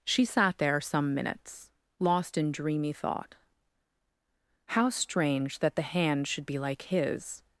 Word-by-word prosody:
She 255 Hz, -, +4 dB
sat 195 Hz, -5 st, +3 dB
there 145 Hz, 0 st, +2 dB
some 145 Hz, -2 st, 0 dB
minutes, 140 Hz, -, -6 dB, 0.3 s
lost 180 Hz, -1 st, +1 dB
in 150 Hz, -2 st, +2 dB
dreamy 150 Hz, 0 st, -2 dB
thought." -, -, -5 dB, 1.3 s
How 230 Hz, +2 st, +3 dB
strange 140 Hz, -, 0 dB
that 155 Hz, -2 st, +1 dB
the -, -, +1 dB
hand 150 Hz, -3 st, +1 dB
should 150 Hz, 0 st, -3 dB
be 140 Hz, -1 st, -4 dB
like 140 Hz, 0 st, -4 dB
his 185 Hz, -1 st, -2 dB
150 Hz, 140 wpm, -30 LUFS, 145-180 Hz, 1.3 s, She